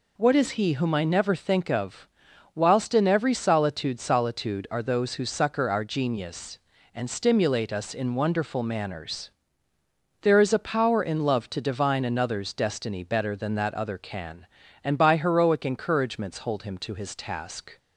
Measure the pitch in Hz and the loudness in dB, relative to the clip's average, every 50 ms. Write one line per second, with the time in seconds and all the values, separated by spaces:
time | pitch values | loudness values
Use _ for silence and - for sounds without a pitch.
0 | _ _ _ - 208 247 262 285 247 - - - 208 175 143 127 175 165 160 147 | _ _ _ 2 4 4 6 6 4 2 0 0 2 2 2 2 0 0 2 2
1 | 156 160 175 190 202 196 190 - - - 190 185 180 - 139 110 98 92 - - | 2 2 2 2 2 2 -2 -2 0 0 0 0 2 0 -2 -2 -2 -4 -10 -18
2 | - _ _ _ _ _ - - - _ _ 156 160 170 190 220 - - - 220 | -20 _ _ _ _ _ -20 -20 -20 _ _ 2 4 6 6 4 4 2 2 4
3 | 202 185 196 208 214 262 240 - - 196 165 156 151 151 143 - - 139 123 - | 4 6 4 4 4 0 0 0 2 4 4 4 4 2 0 -2 -4 -4 -4 -4
4 | - - 139 123 120 117 117 - - 113 101 98 98 - - 120 113 131 123 123 | 0 0 2 2 2 0 -4 -4 -4 -4 -4 -4 -6 -6 -6 -4 -2 0 0 0
5 | 123 123 - - 131 113 - - 156 147 - - 131 110 98 104 110 104 - 139 | 0 -2 -4 -6 -6 -6 -2 -2 -2 0 0 -2 -2 0 0 -2 -2 -4 -4 -2
6 | 131 123 117 104 92 85 82 - - - - _ _ _ _ _ _ _ _ 117 | -2 -2 -2 -4 -6 -10 -12 -14 -16 -16 -18 _ _ _ _ _ _ _ _ -10
7 | 123 120 - - - 233 240 220 185 147 131 117 110 104 104 104 - - - - | -8 -8 -8 0 2 2 4 4 4 4 2 0 -2 -2 -4 -6 -6 -8 -8 -6
8 | 131 123 120 123 143 160 170 170 151 - - 131 117 113 113 110 104 98 90 80 | -4 -4 0 0 0 0 0 0 -2 -2 -4 -4 -2 -2 -2 -4 -4 -6 -8 -10
9 | 76 - - - - - _ _ _ _ _ _ _ _ _ _ _ _ _ _ | -10 -10 -10 -12 -12 -16 _ _ _ _ _ _ _ _ _ _ _ _ _ _
10 | _ _ _ _ - 208 202 208 208 196 226 208 _ - - 220 226 233 233 220 | _ _ _ _ 4 6 8 8 6 6 4 0 _ -2 0 2 2 2 2 2
11 | - - 156 156 147 143 135 120 - - - 143 113 139 127 120 143 139 135 131 | 0 0 -2 0 2 2 2 2 0 -4 -8 -4 -2 -2 0 2 2 2 2 0
12 | 131 120 120 123 123 117 113 101 98 - - - 117 107 - - - 117 101 90 | 0 0 0 0 0 0 -2 -4 -4 -6 -4 -2 -2 -2 -2 -6 -8 -6 -6 -6
13 | 90 - 113 110 104 107 104 98 110 104 107 104 104 107 - - 110 107 98 - | -4 -2 -2 -2 -2 -2 -4 -4 -4 -4 -2 0 -2 -2 -2 -4 -6 -6 -8 -10
14 | - - - 98 85 80 80 85 85 _ _ _ - - _ _ _ 139 143 131 | -10 -10 -10 -8 -8 -10 -12 -16 -20 _ _ _ -20 -20 _ _ _ -4 2 4
15 | 156 156 160 160 147 180 165 170 170 165 160 147 - 139 131 - - - 165 147 | 4 4 4 4 2 0 2 2 4 2 2 0 -2 -6 -6 -6 -2 -2 0 0
16 | 131 120 - - 104 92 - - - 123 110 98 - 104 95 90 - - 104 98 | 0 -2 -4 -8 -8 -8 -10 -8 -6 -6 -6 -6 -6 -10 -8 -8 -8 -10 -8 -8
17 | 101 90 - - - - 95 80 80 - - - _ - - _ _ _ _ | -8 -10 -10 -12 -8 -8 -8 -8 -8 -12 -14 -16 _ -18 -20 _ _ _ _